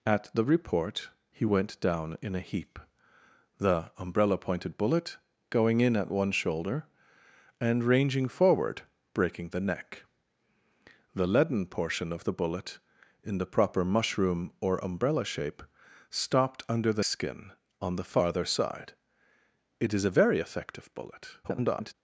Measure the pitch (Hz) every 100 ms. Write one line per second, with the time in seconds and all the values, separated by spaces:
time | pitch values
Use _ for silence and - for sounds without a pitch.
0 | - 104 - 117 117 165 - 87 85 -
1 | - _ _ - 110 98 95 - 95 85
2 | 80 82 107 90 - - - - - _
3 | _ _ _ _ _ _ 101 85 95 -
4 | 90 98 104 92 - 90 90 - 107 165
5 | 170 - _ _ _ 120 113 113 123 110
6 | 95 98 98 95 92 80 90 139 - _
7 | _ _ _ _ _ _ 117 120 120 127
8 | 139 131 127 - 185 127 58 55 - _
9 | _ - 87 - 85 92 98 87 - -
10 | - _ _ _ _ _ _ _ - -
11 | _ 92 90 113 160 117 90 - 82 -
12 | 85 85 - 92 85 87 - - _ _
13 | _ _ - 95 90 - 101 95 90 107
14 | 110 - 92 87 87 _ 95 92 95 87
15 | 123 156 104 - 76 - - _ - -
16 | _ - - 135 127 - - 117 110 107
17 | 101 - 73 - 98 - _ _ 92 90
18 | 92 92 87 87 82 - 62 - - _
19 | _ _ _ _ _ _ _ _ 110 104
20 | 98 101 226 110 82 - - - - -
21 | - - - - - - 117 - - -